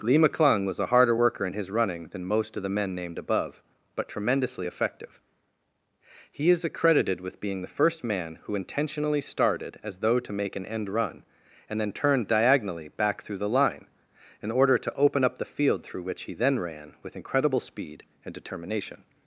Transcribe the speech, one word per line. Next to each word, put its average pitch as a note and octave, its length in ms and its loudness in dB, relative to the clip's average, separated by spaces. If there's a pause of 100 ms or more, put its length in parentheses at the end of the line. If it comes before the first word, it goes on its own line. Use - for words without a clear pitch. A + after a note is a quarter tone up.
"Lee B2 140 4
McClung C#3+ 480 4
was F#2+ 140 -2
a F#2+ 80 0
harder A#2+ 280 6
worker A2+ 320 2
in F2+ 60 -4
his F#2+ 180 -6
running F#2+ 380 -2
than F#2 160 -8
most G#2 320 0
of G#2 60 -4
the F#2+ 80 -2
men G2 240 0
named F2 240 -6
above, E2 440 -2 (340)
but A2 120 -4
tremendously A#2 580 -2
effective. - 560 -6 (1080)
He D#3 200 0
is F3 140 2
accredited G#2+ 560 2
with F2+ 200 -8
being G2 220 -4
the F2+ 120 -10
first D#3+ 300 2
man F2 380 -4
who - 120 -4
intentionally D3 680 -2
started F2 640 -2
as F#2+ 160 -8
though A2+ 220 2
to A2+ 120 -10
make G2+ 220 -4
an F#2+ 120 -6
end A2 220 -4
run G2+ 360 -2 (440)
and G#2+ 120 -2
then G#2 120 0
turned C3+ 360 2
diagonally G#2+ 600 2
back G#2 320 -2
through G2+ 160 -6
the G2+ 100 -2
line, A#2+ 380 0 (540)
in A2 120 -4
order C3 260 4
to - 160 -4
open C#3 300 4
up B2+ 140 0
the - 60 -4
field A#2 380 0
through F#2 220 -8
which F2+ 180 -4
he F#2 120 -8
then B2 260 0
ran D#2 420 -8
with - 140 -10
incredible C3 440 0
speed D#2 440 -10 (200)
and F2+ 80 -10
determination. F2+ 720 -8 (220)